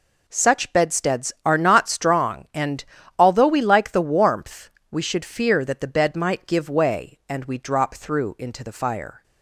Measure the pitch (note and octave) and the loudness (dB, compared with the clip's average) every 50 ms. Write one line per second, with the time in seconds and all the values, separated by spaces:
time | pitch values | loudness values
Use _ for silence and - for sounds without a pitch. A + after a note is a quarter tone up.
0 | _ _ _ _ _ _ - - - F3+ F#3 - - - - F3 E3+ D#3+ - - | _ _ _ _ _ _ -6 0 2 2 2 2 -2 0 0 0 0 2 -2 -4
1 | - D3 C3+ B2 C3 - - _ _ D#3+ D#3 D#3+ E3 F3+ G3+ A3+ - - - - | -2 -2 -2 -2 -4 -10 -12 _ _ 0 0 2 4 4 4 4 2 0 -8 -2
2 | - E3 E3+ E3+ C#3 A2 F#2+ C#2 - _ - D#3 D3 C#3+ C#3+ C#3 - - - - | 2 2 2 2 0 -4 -6 -10 -16 _ -8 -6 -6 -4 -6 -8 -10 -16 -20 -20
3 | - - _ - F3+ F#3+ F3+ G#3 C4 D4+ D#4 D4 A#3+ G3+ G3+ G#3+ G#3+ - - F#3+ | -20 -14 _ 4 4 4 6 4 4 4 2 0 2 4 4 4 2 2 -2 -2
4 | E3 D3 D3 F3 G#3+ F3+ A#2+ G2 - - - - - _ _ _ _ _ - D#3 | 0 0 2 2 2 2 2 -2 -8 -16 -20 -20 -20 _ _ _ _ _ -8 -8
5 | E3 - - F3 - - - - A#3 A#3 G#3 D#3+ C3+ C3+ C3 _ - C3+ - D#3 | -6 -4 -6 -6 -6 -8 -6 -4 0 0 0 0 0 -4 -6 _ -8 -4 0 0
6 | D3+ D3+ - E3 E3+ F3+ F#3+ - _ - E3+ E3+ D3 D3+ C#3+ D#3 D#3+ C#3 A2 E2 | 0 0 -2 -4 -4 -4 -4 -6 _ -2 -2 -2 -2 0 0 2 2 2 0 -4
7 | B1+ - _ _ _ - C3+ C3+ C3 C3 B2+ B2+ - - C#3 C3+ C3 - - - | -8 -14 _ _ _ -10 -10 -8 -6 -8 -10 -8 -6 -2 0 0 0 -2 -4 -18
8 | - - D3+ D3 C3 G2+ - - B2 B2 - - A#2+ A2+ - - C3 B2 A2+ G2+ | -8 -4 -4 -2 -2 -4 -8 -10 -12 -12 -12 -12 -14 -14 -10 -6 -6 -6 -4 -6
9 | C#2+ - - - _ _ _ _ | -10 -14 -16 -20 _ _ _ _